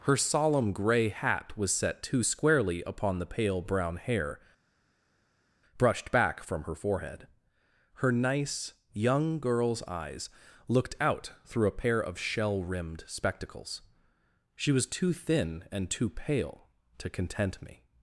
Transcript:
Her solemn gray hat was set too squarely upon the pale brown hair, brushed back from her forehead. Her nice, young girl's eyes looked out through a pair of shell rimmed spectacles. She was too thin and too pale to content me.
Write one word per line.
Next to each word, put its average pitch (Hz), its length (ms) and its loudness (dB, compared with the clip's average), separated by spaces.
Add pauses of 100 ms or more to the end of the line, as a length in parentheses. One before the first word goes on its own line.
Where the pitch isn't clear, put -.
Her 139 140 4
solemn 147 560 2
gray 110 360 2
hat - 460 -2
was 101 160 0
set - 300 0
too 123 220 0
squarely 107 640 2
upon 95 320 -2
the 87 140 -6
pale 98 280 0
brown 87 360 -2
hair, 85 440 -4 (1400)
brushed 117 320 2
back 110 320 2
from 80 220 -4
her 82 100 -4
forehead. 92 540 -4 (680)
Her 131 160 2
nice, 131 640 -2 (200)
young 143 460 2
girl's 120 460 0
eyes 78 440 -8 (380)
looked 123 340 2
out - 340 0 (100)
through 110 240 2
a - 140 -2
pair 117 200 2
of 87 180 -4
shell 104 460 -2
rimmed 85 420 -6
spectacles. - 760 -6 (760)
She - 160 2
was 131 140 4
too - 260 0
thin 82 580 -2
and 95 200 -4
too - 180 0
pale - 600 -4 (320)
to 92 100 -6
content 95 520 -2
me. - 220 -18 (180)